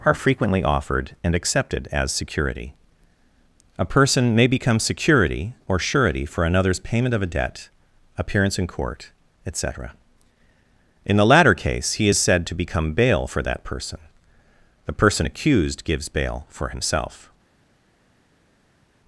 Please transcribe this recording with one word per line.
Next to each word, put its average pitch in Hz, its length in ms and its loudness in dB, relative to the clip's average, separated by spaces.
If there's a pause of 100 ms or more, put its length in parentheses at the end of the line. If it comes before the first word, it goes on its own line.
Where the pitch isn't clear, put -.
are - 80 4
frequently 101 500 0
offered 67 600 -2
and 85 120 2
accepted 87 560 -4
as 67 200 -2
security. 65 640 -6 (1040)
A 95 80 0
person 127 500 2
may 120 120 6
become 120 320 2
security 95 760 0 (140)
or 92 120 0
surety 85 460 0
for 87 180 -2
another's 92 360 2
payment 120 360 -2
of 101 60 -2
a 95 60 -4
debt, 71 420 -6 (480)
appearance 98 420 0
in 92 80 -2
court, - 440 -8 (340)
et - 100 -8
cetera; 64 380 -8 (1120)
in 101 120 2
the 104 80 6
latter 139 280 6
case, 64 400 -4
he 107 160 0
is 98 120 2
said 87 280 2
to 90 80 -8
become 80 380 -4
bail 87 340 2
for - 160 -4
that 62 220 -6
person; - 340 -10 (880)
the - 80 -6
person 101 340 2
accused 78 580 0
gives 71 280 -4
bail 65 400 -4
for - 180 -8
himself. - 640 -6 (1700)